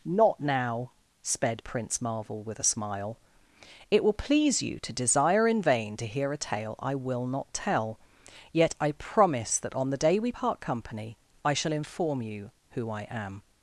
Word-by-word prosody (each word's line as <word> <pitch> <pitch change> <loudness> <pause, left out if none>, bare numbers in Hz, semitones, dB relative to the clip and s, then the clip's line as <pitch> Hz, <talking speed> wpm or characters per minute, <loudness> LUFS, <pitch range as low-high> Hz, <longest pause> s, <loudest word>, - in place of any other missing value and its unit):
"Not 205 +5 +4
now," 125 -4 -1 0.3
sped 115 -1 -1
Prince 120 -2 -3
Marvel, 110 -2 -5
with 105 -1 -10
a - - -10
smile. 105 0 +1 0.7
"It 210 - +6
will 215 - +5
please 290 +3 +3
you - - -5
to - - -7
desire 145 - +5
in 225 -1 +3
vain 110 - +2
to 115 0 -5
hear 140 +5 -2
a - - -5
tale 110 -5 -5
I 135 - -3
will 130 -2 -3
not 135 +2 -5
tell. 110 0 -1 0.5
Yet 165 -1 +4
I 150 0 +1
promise 150 - +3
that - - -8
on 130 +1 -1
the 140 - -1
day 160 +5 +4
we 240 +3 -1
part 240 -1 -2
company 110 -2 -7 0.3
I 145 - +4
shall 155 +3 0
inform 150 -2 -3
you 105 +1 -10 0.2
who 120 -3 -5
I 105 -1 -7
am." 100 -4 -8
130 Hz, 180 wpm, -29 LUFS, 110-155 Hz, 0.7 s, It